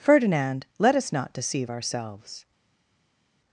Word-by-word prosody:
Ferdinand, 155 - +4
let 245 +7 +6
us 275 - -1
not 135 -5 -4
deceive 130 0 -4
ourselves. 115 -3 -8
135 Hz, 100 wpm, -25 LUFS, -, -, let